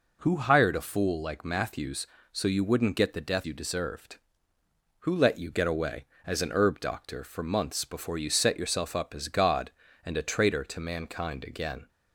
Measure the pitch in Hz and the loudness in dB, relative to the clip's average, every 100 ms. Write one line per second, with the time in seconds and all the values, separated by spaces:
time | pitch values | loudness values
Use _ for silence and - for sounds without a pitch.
0 | _ _ 165 180 120 143 104 80 - 104 | _ _ 0 0 4 6 6 2 -4 0
1 | 98 82 78 73 82 87 113 - 69 69 | 0 0 -4 -6 -4 -2 -2 -4 -6 -6
2 | - _ _ - 101 95 98 120 113 90 | -10 _ _ -2 0 2 2 2 2 2
3 | 101 85 76 92 82 76 85 90 80 - | 0 0 -4 -4 -4 -8 -4 -4 -4 -8
4 | - - _ _ _ _ _ _ _ _ | -16 -20 _ _ _ _ _ _ _ _
5 | - 180 123 87 82 90 85 80 78 58 | -4 4 4 4 -4 0 2 2 -2 -4
6 | - _ - 85 87 92 101 - 69 - | -14 _ -6 -2 0 4 4 4 -6 -6
7 | - 65 - - 82 104 80 - - 80 | -8 -10 -8 -8 0 0 0 -4 -6 -8
8 | - 82 76 - 113 - 85 92 87 87 | -6 -4 0 2 2 0 -2 -2 -2 -4
9 | - 73 76 - 95 71 - _ _ _ | -4 -8 -2 4 4 4 -4 _ _ _
10 | - 78 - - 107 76 67 - 82 85 | -4 -4 -2 2 2 2 -6 -8 -6 -6
11 | 82 - 85 - - 76 80 64 - _ | -8 -6 -6 -6 -10 -6 -6 -6 -14 _
12 | _ | _